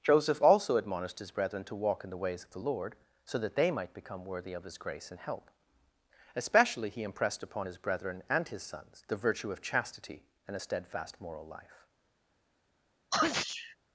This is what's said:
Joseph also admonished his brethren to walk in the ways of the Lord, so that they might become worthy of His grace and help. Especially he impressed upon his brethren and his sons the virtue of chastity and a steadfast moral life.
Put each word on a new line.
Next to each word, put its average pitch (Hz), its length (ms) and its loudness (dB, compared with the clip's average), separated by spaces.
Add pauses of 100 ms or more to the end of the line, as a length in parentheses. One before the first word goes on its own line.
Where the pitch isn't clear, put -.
Joseph 151 380 6
also 160 360 8
admonished 92 420 -2
his 95 120 -10
brethren 98 340 -2
to 113 100 -8
walk 101 280 0
in 98 60 -10
the 90 80 -8
ways 90 260 -2
of - 80 -20
the - 80 -10
Lord, 110 380 -4 (300)
so - 120 -4
that 202 180 -2
they 165 140 4
might 101 240 -4
become 92 320 -12
worthy 92 280 -6
of 87 100 -8
His 90 140 -12
grace 78 340 -10
and 87 80 -14
help. - 320 -10 (840)
Especially 123 540 4
he 110 140 -6
impressed 104 400 -2
upon 98 240 -6
his 90 120 -8
brethren 92 520 -2
and 160 180 2
his 104 160 -8
sons - 440 -14
the 110 80 0
virtue 107 360 0
of 90 100 -6
chastity - 600 -4 (240)
and 98 80 -8
a 95 40 -4
steadfast - 640 -6
moral 80 260 -10
life. - 360 -18 (2000)